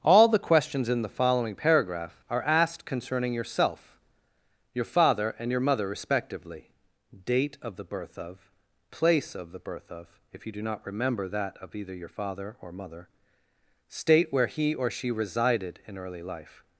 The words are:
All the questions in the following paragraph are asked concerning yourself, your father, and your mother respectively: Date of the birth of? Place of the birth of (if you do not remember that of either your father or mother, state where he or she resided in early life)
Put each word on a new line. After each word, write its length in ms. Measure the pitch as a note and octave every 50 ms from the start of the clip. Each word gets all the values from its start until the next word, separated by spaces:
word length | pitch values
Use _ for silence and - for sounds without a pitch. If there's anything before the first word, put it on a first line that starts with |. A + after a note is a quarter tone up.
| -
All 240 | D3 F3+ G#3 A3+
the 120 | A3 A3+ -
questions 500 | - - E3 D#3 C#3 - - C3+ B2 A2+
in 140 | B2 A#2+ A2
the 120 | G2+ -
following 400 | - B2+ B2+ B2+ B2 A#2 A2
paragraph 720 | G2+ - - D3+ E3 D3 A2 F2+ F2 E2+ E2+ E2+ - _ _ _
are 120 | A#2+ B2
asked 420 | - D3 D#3 D#3+ E3+ E3 - - -
concerning 480 | - C#3 B2 - - C3 B2+ B2 B2
yourself, 640 | A#2+ A#2 A#2 - - - E3+ G#2+ E2 - - _ _ _ _ _ _ _ _ _ _ _ _ _ _ _ _ _
your 120 | _ B2 A#2
father, 500 | - - F3 E3 D3 A2+ G2 G#2 A2+ - -
and 100 | A#2+ A#2+
your 80 | B2+ B2+
mother 300 | B2+ C#3+ C#3 A2 G2+ G2
respectively: 840 | G2+ - - _ C#3+ B2 - _ G2+ E2+ - E2+ E2 D#2 - _ _ _ _ _ _ _ _ _ - F#2+ F2+
Date 340 | - B2 C3 C#3+ D3 C#3+ -
of 140 | - A#2 F#2
the 80 | G2
birth 340 | G2 - G#2 F#2+ F2 D#2+ _
of? 360 | - E2+ E2+ F#2+ - _ _ _ _ _ _ _ _ _ _
Place 440 | - - D#3 E3+ E3+ D3+ - - -
of 160 | G2 F2+ E2+
the 80 | F2 F2+
birth 320 | _ F#2+ F2+ E2+ _ _
of 300 | F2 E2+ E2+ _ _ _ _ _
(if 160 | - - -
you 60 | A2+
do 100 | G2 G#2
not 240 | G#2+ A2 A2 - -
remember 400 | A2 G2 G#2+ B2 C3 B2+ G2+ F#2+
that 300 | F2+ G2+ G#2 G2+ G2 -
of 180 | - F#2+ F2 -
either 200 | G#2 G2+ F2+ F#2
your 140 | F2+ F2
father 520 | E2 _ - G#2 G2 F#2+ F#2+ G2 G#2 A2+ _
or 120 | - F2+
mother, 360 | F2 F#2+ G2 D#2+ E2 E2+ F2 _ _ _ _ _ _ _ _ _ _ _ _ _ _ _ _ _
state 420 | - - - - D#3+ D#3+ F3 D#3+
where 180 | - C3+ B2 G#2+
he 260 | - D#3 D3+ D3 C#3
or 160 | - C3 A#2
she 200 | - - - B2
resided 720 | A#2 A2 A2 F#2+ E2+ A#2 A#2+ B2+ A#2+ G#2 F#2+ F2+ F2 - _
in 100 | - G2
early 260 | F#2+ F#2 F#2 F2+ F2
life) 440 | E2+ F#2 F2 D#2+ D#2 - - - _ _ _